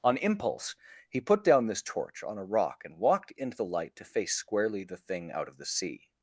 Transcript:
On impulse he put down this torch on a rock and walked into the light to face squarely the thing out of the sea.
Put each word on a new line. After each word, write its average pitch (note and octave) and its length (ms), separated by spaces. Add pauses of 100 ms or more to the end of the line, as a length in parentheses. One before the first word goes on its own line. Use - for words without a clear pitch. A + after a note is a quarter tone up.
On B2 140
impulse G3+ 580 (360)
he B2+ 100
put G#3 220
down C3+ 240
this G#2 160
torch - 400
on G#2 160
a G2 60
rock F#2+ 380
and D#2+ 140
walked B2 400
into C3 220
the A2 80
light E2+ 320
to - 80
face - 280
squarely G#2 520
the F2+ 120
thing F2 360
out D#2 160
of C2+ 80
the C#2+ 80
sea. - 460 (120)